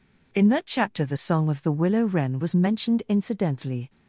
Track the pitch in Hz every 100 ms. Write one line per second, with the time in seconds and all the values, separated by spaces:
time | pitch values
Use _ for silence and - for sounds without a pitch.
0 | _ _ _ 202 208 277 - - 208 -
1 | 139 143 - 165 156 143 165 151 180 220
2 | 226 180 131 131 165 175 185 220 - 233
3 | - 202 - 214 175 135 135 123 127 _